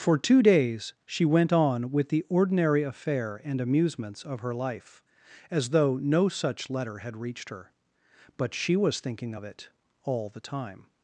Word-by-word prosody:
For 165 -2 +4
two 255 - +6
days 130 - +4
she 170 - 0
went 165 +2 +4
on 130 -7 +2
with 145 -1 0
the 155 +2 0
ordinary 180 -5 +3
affair 130 -6 -4
and 135 -3 -3
amusements 125 -6 -1
of 135 -5 -8
her 120 0 -5
life, 125 -2 -8 0.5
as 145 -8 -1
though 145 -4 +3
no 150 +8 +3
such 155 -8 -4
letter 130 -5 -5
had 110 +2 -11
reached 120 +1 -9
her; - - -14 0.6
but - - -3
she 175 - 0
was 195 +1 +1
thinking 120 -3 -8
of 105 -1 -12
it 105 -2 -15 0.4
all 115 -6 -3
the 110 - -16
time. 125 -5 -10
135 Hz, 175 wpm, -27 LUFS, 120-160 Hz, 0.6 s, two